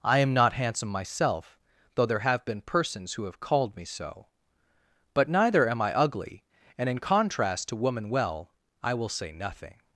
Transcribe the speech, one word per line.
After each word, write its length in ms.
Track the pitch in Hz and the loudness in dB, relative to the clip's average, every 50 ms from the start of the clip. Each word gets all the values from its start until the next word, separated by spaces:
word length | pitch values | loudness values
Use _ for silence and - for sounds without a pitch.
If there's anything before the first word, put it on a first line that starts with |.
| - | 4
I 160 | 113 123 139 | 4 4 4
am 140 | 139 135 131 | 4 4 6
not 200 | 127 120 113 - | 6 4 4 4
handsome 360 | 127 131 117 110 - 120 104 | 0 -2 -2 -2 -4 -4 -4
myself, 680 | 98 95 92 - - - 165 131 95 85 - - _ _ _ _ _ _ _ _ _ | -4 -6 -6 -6 -2 0 0 2 2 -2 -6 -14 _ _ _ _ _ _ _ _ _
though 100 | - 123 | 2 2
there 140 | 113 113 104 | 2 2 0
have 260 | 113 131 127 120 _ | 2 0 0 0 _
been 160 | - 110 104 | -6 -8 -8
persons 520 | _ - - 170 160 - - 104 92 92 - | _ -2 0 0 0 -2 -6 -10 -10 -10 -8
who 120 | - 104 | -6 -8
have 140 | 95 - _ | -8 -8 _
called 360 | - - 156 143 131 107 - | -2 0 2 2 2 -2 -6
me 100 | 95 85 | -12 -14
so, 420 | - - - 85 73 76 - - _ _ _ _ _ _ _ _ _ _ _ _ _ _ _ _ _ _ | -12 -10 -10 -10 -10 -10 -14 -20 _ _ _ _ _ _ _ _ _ _ _ _ _ _ _ _ _ _
but 160 | 143 139 147 | 2 2 4
neither 400 | 170 190 220 240 214 170 127 113 | 4 4 4 6 6 4 4 4
am 120 | 120 117 | 2 0
I 120 | 107 101 - | 0 0 4
ugly, 500 | - 147 151 127 101 - - - 101 _ _ _ _ _ _ _ | 2 2 2 0 -6 -8 -10 -14 -18 _ _ _ _ _ _ _
and 120 | - 123 127 | -4 -2 -2
in 100 | 127 123 | -2 -4
contrast 720 | - - 196 208 220 202 - - 110 98 92 - - - | 0 2 2 2 2 0 0 0 0 0 0 -4 -6 -8
to 60 | 120 | -4
woman 340 | 107 117 131 127 113 107 104 | -2 -2 -2 -2 -2 -6 -2
well, 420 | 120 135 117 90 80 78 87 _ _ _ _ _ _ _ | -2 0 0 -2 -4 -6 -10 _ _ _ _ _ _ _
I 120 | - 123 123 | -4 -4 -2
will 160 | 117 117 107 | -2 -4 -4
say 220 | - - 98 80 | -4 -6 -8 -8
nothing. 500 | 78 82 98 98 - - - - - _ _ _ _ | -8 -8 -8 -8 -8 -10 -16 -18 -18 _ _ _ _